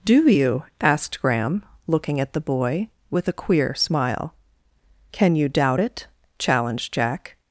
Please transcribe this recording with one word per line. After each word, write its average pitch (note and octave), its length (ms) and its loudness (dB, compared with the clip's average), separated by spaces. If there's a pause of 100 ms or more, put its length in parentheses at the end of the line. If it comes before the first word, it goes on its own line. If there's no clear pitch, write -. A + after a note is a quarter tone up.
"Do C4+ 240 6
you?" C#3 360 4 (160)
asked - 420 0
Graham, B2 420 0 (220)
looking D#3 340 -2
at C3+ 140 -4
the D#3 80 -2
boy, C#3 480 -2 (220)
with F3 160 -2
a - 160 -6
queer C#3+ 320 0
smile. C3 580 -2 (760)
"Can F3 240 2
you D3+ 140 2
doubt C3+ 320 0
it?" - 280 -6 (300)
challenged A#2+ 560 -2
Jack. B2+ 420 -4 (160)